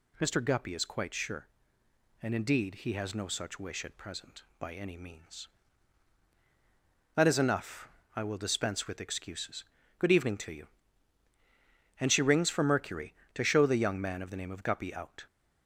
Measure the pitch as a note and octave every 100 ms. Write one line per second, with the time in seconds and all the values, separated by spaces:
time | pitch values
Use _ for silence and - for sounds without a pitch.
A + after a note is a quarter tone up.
0 | _ - D#3 D3+ A#2+ B2+ - E2+ - -
1 | F2+ - - E2 - _ _ _ _ _
2 | _ _ A2+ A2+ A2 C#3 G2 F#2+ B2 G#2
3 | G2 G#2 F#2 - E2+ - F#2+ - - -
4 | G#2+ F2+ - - - _ F2 E2+ G2 E2+
5 | F2+ D#2+ E2+ - - _ _ _ _ _
6 | _ _ _ _ _ _ _ _ _ _
7 | _ - D#3+ C3+ C3 G2+ - - - -
8 | _ - G#2+ G2+ G2+ - A2+ F#2+ - F#2+
9 | G2 - - E2 - - - _ _ _
10 | F3 F3+ B2+ G2+ - D2+ - _ _ _
11 | _ _ _ _ _ _ _ _ _ -
12 | C3 - C#3 D3 F3 - C#3+ C#3+ - E2
13 | D2+ _ - - A#2+ D#3 C#3+ B2 A2 F#2+
14 | G2 F2+ F#2 G2 F#2 F#2+ A#2 G2+ F#2 F2
15 | E2+ - - _ _ _